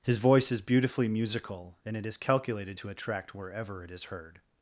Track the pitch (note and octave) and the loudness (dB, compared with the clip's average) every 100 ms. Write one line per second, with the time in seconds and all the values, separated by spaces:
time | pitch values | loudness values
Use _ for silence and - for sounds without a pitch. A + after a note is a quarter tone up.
0 | - A2+ B2 C3+ B2+ A#2+ G2 B2+ B2+ - | 0 4 8 8 6 -2 4 4 4 0
1 | A#2 A2 A2+ G2 - F#2+ F2 - A2 A2 | 0 0 0 -2 -6 -12 -12 -14 -8 -6
2 | G#2+ - - C3+ C3 G#2+ F#2+ F#2+ G2+ F#2+ | -6 -4 2 2 2 -6 -6 -8 -10 -8
3 | - G2+ - G2+ F#2+ G2+ G#2+ F#2+ F2 F2+ | -4 -4 -6 -12 -10 -8 -8 -10 -12 -12
4 | - F#2+ E2 E2+ _ _ | -10 -12 -12 -20 _ _